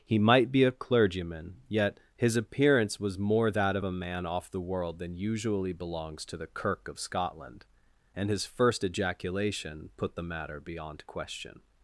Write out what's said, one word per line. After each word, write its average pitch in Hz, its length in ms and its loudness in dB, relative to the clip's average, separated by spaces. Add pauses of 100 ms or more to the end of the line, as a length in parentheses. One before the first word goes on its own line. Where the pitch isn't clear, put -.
He 110 140 4
might 117 320 6
be 131 120 6
a 127 80 6
clergyman, 90 840 0 (140)
yet 104 280 0 (180)
his 120 200 2
appearance 120 640 2
was 101 180 -4
more 107 320 2
that 98 260 2
of 98 100 -2
a 95 80 -2
man 90 360 -4
off 87 240 -4
the 95 100 -6
world 87 400 -4
than 87 160 -8
usually 104 560 -2
belongs 80 540 -8
to - 120 -12
the 80 100 -10
kirk - 400 -6
of - 120 -12
Scotland, 80 640 -6 (500)
and 101 140 -2
his 101 160 0
first - 380 2
ejaculation 92 1120 -4
put - 200 -4
the 90 80 -6
matter 78 380 -8
beyond 78 460 -10
question. - 540 -10 (240)